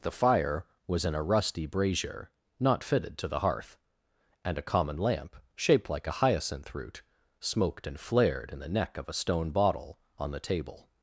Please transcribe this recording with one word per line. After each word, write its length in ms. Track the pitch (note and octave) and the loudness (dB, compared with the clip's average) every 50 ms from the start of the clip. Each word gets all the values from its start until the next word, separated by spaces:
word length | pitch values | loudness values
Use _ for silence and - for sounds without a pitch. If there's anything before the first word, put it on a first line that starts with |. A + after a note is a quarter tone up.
The 100 | - E2+ | -6 -6
fire 540 | - - B2 B2 B2 F#2+ C#2+ C#2+ D2 D#2 - _ _ _ _ | -2 2 4 4 6 4 2 0 -2 -4 -6 _ _ _ _
was 180 | - F2+ E2+ - | -2 -2 0 0
in 80 | E2+ D2+ | 0 0
a 80 | D2+ | 0
rusty 460 | D2+ E2 G#2+ G#2+ G2+ - - E2+ D#2 | 0 2 2 2 2 0 -4 -4 -6
brazier, 640 | C#2+ - F#2+ G2 G2 F#2 - - - G1+ G#1 - - _ _ _ _ _ _ | -2 0 0 2 2 0 0 -4 -6 -8 -10 -14 -16 _ _ _ _ _ _
not 240 | B2 C3+ B2 - - | 2 2 2 2 0
fitted 360 | - D3 B2+ E2 - D2 - | 0 0 0 0 -4 -8 -6
to 80 | - | -4
the 120 | D2+ D2 C#2+ | -2 -2 2
hearth; 380 | G2 F#2 C2 A1 - - - _ _ _ _ _ _ _ _ _ _ _ _ _ _ | 2 2 0 0 -8 -14 -20 _ _ _ _ _ _ _ _ _ _ _ _ _ _
and 140 | F2+ D#2+ | -4 -4
a 100 | C#2+ - | -4 -2
common 300 | - - F#2 D#2+ D2 D2 | 2 2 2 2 2 -2
lamp, 380 | D2+ F#2+ A#2+ A2 D2 C#2+ - - - - _ _ | -2 0 0 0 -2 -6 -12 -16 -20 -20 _ _
shaped 360 | - - - D#3 A#2+ - - | -4 4 6 6 4 4 -2
like 160 | D#2 C#2+ - | -6 -4 -4
a 100 | D#2+ - | -6 0
hyacinth 560 | - C3+ C3 G#2+ D#2+ - - - C#2+ - - - | 2 4 4 4 2 0 -4 -6 -8 -10 -10 -10
root, 300 | C#2 A#1+ - - - _ _ _ _ _ _ _ _ | -10 -10 -10 -14 -18 _ _ _ _ _ _ _ _
smoked 460 | - - - A2+ G2 E2+ - - - | -6 -2 0 2 2 2 0 -4 -10
and 140 | - C#2+ - | -10 -10 -8
flared 520 | - - A2+ B2 A#2+ F2 C#2 C2 - - | -6 0 4 4 4 4 2 0 -8 -10
in 60 | D2 | -12
the 180 | C#2 C#2+ D#2 F#2 | -10 -6 -2 -2
neck 220 | A2 E2+ - _ | -2 -2 -2 _
of 100 | D2+ D2 | -10 -10
a 120 | - - | -6 -4
stone 340 | - - - F2 E2 E2 D#2+ | -2 0 0 0 0 0 0
bottle 480 | D2+ G2 G2+ G2 - - - D2+ - _ _ _ _ | 2 4 4 4 2 0 -8 -14 -16 _ _ _ _
on 140 | - C#2+ C#2+ | -8 -6 -6
the 80 | C#2+ C#2 | -6 -6
table. 500 | - - G2 E2+ C#2+ - C#2 - - _ _ _ | -4 -2 -2 -2 -2 -6 -12 -16 -20 _ _ _